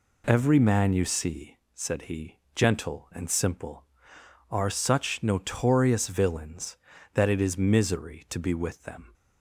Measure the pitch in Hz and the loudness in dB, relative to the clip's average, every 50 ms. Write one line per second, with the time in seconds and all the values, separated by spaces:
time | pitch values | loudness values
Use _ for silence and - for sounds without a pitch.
0 | _ _ _ _ - - 117 120 127 143 151 147 123 107 101 101 101 98 95 92 | _ _ _ _ 0 2 2 2 4 4 6 6 6 6 4 4 4 2 2 2
1 | 90 - - - - 90 80 71 69 - _ _ _ _ _ - - - 85 73 | 0 0 -2 -4 -4 -6 -6 -8 -14 -18 _ _ _ _ _ -12 -8 -8 -8 -8
2 | - - 85 80 78 85 _ _ _ _ _ - 117 117 113 - - - 73 73 | -8 -10 -10 -10 -10 -14 _ _ _ _ _ 2 2 2 2 0 -4 -8 -10 -10
3 | - _ - 85 87 82 - - - 95 85 - - 78 73 - _ _ _ _ | -14 _ -12 -12 -6 -4 -2 -2 0 -2 -2 -4 -10 -14 -14 -16 _ _ _ _
4 | _ - - - - - - _ _ _ 113 101 98 101 - - - - 127 139 | _ -20 -20 -20 -20 -20 -20 _ _ _ -4 -2 -2 -2 -4 -4 0 0 0 0
5 | - - - - - 110 98 92 - - - - - 120 127 127 131 127 120 107 | 0 -6 -8 -4 -2 -2 -2 -2 -2 -8 -8 -2 2 2 4 4 4 2 2 0
6 | - - 90 95 98 90 82 78 76 76 80 - - - - _ _ _ - - | -2 -4 0 0 2 2 0 -4 -10 -14 -14 -14 -14 -14 -16 _ _ _ -20 -20
7 | - _ _ - 101 101 104 98 98 95 87 92 95 98 107 110 104 85 92 73 | -20 _ _ 2 2 2 2 2 0 0 0 0 2 4 4 4 4 2 -2 -6
8 | 76 80 76 76 - _ - 90 80 95 87 82 85 82 - _ _ - - - | -6 -14 -16 -18 -16 _ -10 -6 -4 -2 -2 -2 -4 -6 -8 _ _ -16 -16 -16
9 | - - _ _ _ _ _ _ | -20 -20 _ _ _ _ _ _